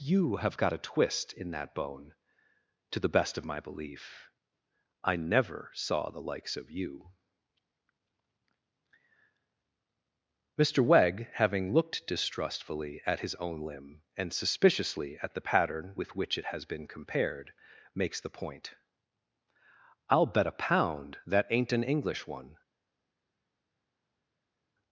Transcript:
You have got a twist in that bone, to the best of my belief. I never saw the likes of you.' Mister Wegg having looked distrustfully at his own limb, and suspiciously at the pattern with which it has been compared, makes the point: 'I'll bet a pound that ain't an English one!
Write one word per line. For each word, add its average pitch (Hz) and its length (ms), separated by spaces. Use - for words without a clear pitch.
You 147 340
have 98 200
got 87 160
a 80 60
twist - 560
in 87 160
that 73 260
bone, 71 380
to 107 100
the 90 100
best 85 260
of 78 80
my 76 160
belief. 76 680
I 92 140
never 90 560
saw - 360
the 76 120
likes 76 340
of 69 160
you.' 85 380
Mister 147 260
Wegg 113 520
having 98 400
looked - 340
distrustfully 76 1000
at 87 140
his 95 160
own 85 240
limb, 73 400
and 90 160
suspiciously - 920
at - 120
the - 80
pattern 82 540
with - 200
which 95 220
it - 80
has 76 180
been 78 220
compared, 76 680
makes 95 280
the - 80
point: - 460
'I'll 127 200
bet 98 180
a 82 60
pound 76 720
that 98 240
ain't 120 240
an 120 100
English 120 420
one! 69 300